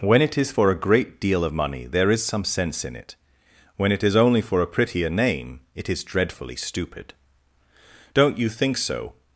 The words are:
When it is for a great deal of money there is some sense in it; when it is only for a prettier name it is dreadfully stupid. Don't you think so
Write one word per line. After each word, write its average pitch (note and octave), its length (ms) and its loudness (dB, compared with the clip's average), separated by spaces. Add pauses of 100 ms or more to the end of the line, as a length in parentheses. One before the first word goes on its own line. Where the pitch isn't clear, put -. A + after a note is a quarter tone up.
When A2+ 200 6
it D3+ 120 -2
is C#3 160 -2
for G2+ 200 4
a F2+ 100 0
great A2 400 2
deal F#2+ 240 0
of D#2 100 -2
money C#2 360 -4
there F2+ 240 2
is A2 120 0
some G#2 220 -6
sense - 400 -4
in A#1+ 100 -10
it; - 200 -16 (600)
when G2 140 2
it G2+ 120 0
is G2+ 120 2
only A#2 280 6
for F#2 180 0
a E2 60 0
prettier F2 420 -2
name D#2 520 -4 (140)
it - 140 -8
is F2 140 -4
dreadfully E2+ 520 -4
stupid. - 600 -10 (1000)
Don't C#3 240 4
you A#2 100 0
think C3 300 -2
so A1+ 360 -6 (240)